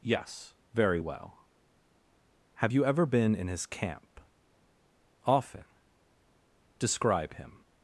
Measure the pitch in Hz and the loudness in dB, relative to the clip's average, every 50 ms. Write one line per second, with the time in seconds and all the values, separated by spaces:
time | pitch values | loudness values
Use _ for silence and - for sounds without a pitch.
0 | _ 113 113 - - - - - - - _ _ _ _ - 117 110 98 90 85 | _ 0 -2 -2 -2 -10 -18 -18 -18 -20 _ _ _ _ 0 2 4 4 2 0
1 | 82 80 - - - - - _ _ _ _ _ _ _ _ _ _ _ _ _ | -2 -6 -10 -10 -12 -18 -20 _ _ _ _ _ _ _ _ _ _ _ _ _
2 | _ _ _ _ _ _ _ _ _ _ _ - - 110 123 139 135 135 139 165 | _ _ _ _ _ _ _ _ _ _ _ -2 0 2 2 2 2 2 2 2
3 | 175 135 127 120 113 110 107 92 90 90 90 85 - - - - - 90 76 - | 2 2 4 4 4 4 2 0 -2 -6 -6 -6 -8 -10 -8 -6 -6 -6 -6 -10
4 | _ _ _ - - _ _ _ _ _ _ _ _ _ _ _ _ _ _ _ | _ _ _ -20 -20 _ _ _ _ _ _ _ _ _ _ _ _ _ _ _
5 | _ _ _ _ _ - 131 139 - - - 104 - _ _ _ _ _ _ _ | _ _ _ _ _ 2 2 2 0 -4 -16 -18 -20 _ _ _ _ _ _ _
6 | _ _ _ _ _ _ _ _ _ _ _ _ _ _ _ _ - 120 - - | _ _ _ _ _ _ _ _ _ _ _ _ _ _ _ _ -2 -2 -2 0
7 | - 117 98 85 78 - - - 113 113 - - _ _ _ _ | 2 2 2 2 0 -6 -10 -16 -16 -18 -20 -20 _ _ _ _